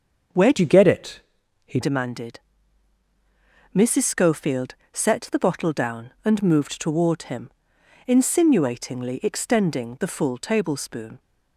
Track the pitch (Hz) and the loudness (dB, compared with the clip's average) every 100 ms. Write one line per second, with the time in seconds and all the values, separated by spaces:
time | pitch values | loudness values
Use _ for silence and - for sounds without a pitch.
0 | _ _ _ 180 214 285 160 185 180 - | _ _ _ 2 4 4 6 6 6 2
1 | - - _ _ _ _ _ 131 143 139 | -6 -20 _ _ _ _ _ -4 -2 -4
2 | 123 120 117 - _ _ _ _ _ _ | -6 -8 -14 -16 _ _ _ _ _ _
3 | _ _ _ _ _ _ _ 185 233 285 | _ _ _ _ _ _ _ 0 2 2
4 | - - 175 151 151 131 127 - _ - | -2 2 2 2 -4 -4 -6 -12 _ -4
5 | - 226 - 311 196 - 175 147 120 117 | -2 -2 -2 -2 0 0 -4 -2 -4 -6
6 | 117 _ 214 214 190 156 139 - 165 156 | -16 _ -2 2 4 2 0 -6 -4 0
7 | 170 160 - 123 120 _ _ _ _ _ | 0 -2 -8 -12 -14 _ _ _ _ _
8 | - 254 254 - 330 226 131 120 - 123 | 2 2 4 2 4 4 2 -4 -10 -8
9 | 123 127 208 - - 226 185 139 117 123 | -8 -4 -6 -6 0 0 2 -2 -8 -8
10 | 185 - 151 123 - 220 170 139 - 123 | -8 -2 -2 -2 -4 -4 -2 -6 -8 -12
11 | 110 123 _ _ _ | -14 -18 _ _ _